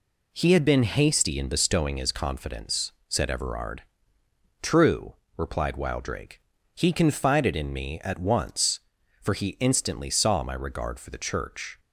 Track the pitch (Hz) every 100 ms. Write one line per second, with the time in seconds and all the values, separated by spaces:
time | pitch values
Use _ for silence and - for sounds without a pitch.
0 | _ _ _ - 165 185 143 139 113 131
1 | 147 - - 69 67 78 - 92 71 67
2 | 65 - 71 65 - 55 52 - - _
3 | _ - 65 65 65 58 57 - _ _
4 | _ _ _ _ _ _ - 160 147 64
5 | 50 - _ - 82 - 71 65 67 62
6 | 60 52 50 - _ _ _ - 175 170
7 | 160 - 139 147 117 78 71 67 67 80
8 | 98 92 90 113 67 - - - _ _
9 | _ _ - 98 98 - 127 131 - 85
10 | 69 - 110 92 62 65 67 62 58 58
11 | - - - 90 - - - - _